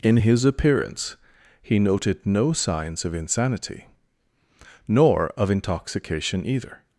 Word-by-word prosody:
In 110 +1 +6
his 120 +2 +4
appearance 140 +1 +1 0.5
he 110 - +1
noted 100 -1 0
no 105 +10 +2
signs 80 - -2
of 85 -2 -5
insanity, 110 +7 -3 1.0
nor - - +5
of 100 -1 -2
intoxication 95 -2 -3
either. 130 0 -5
105 Hz, 110 wpm, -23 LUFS, 95-120 Hz, 1.0 s, In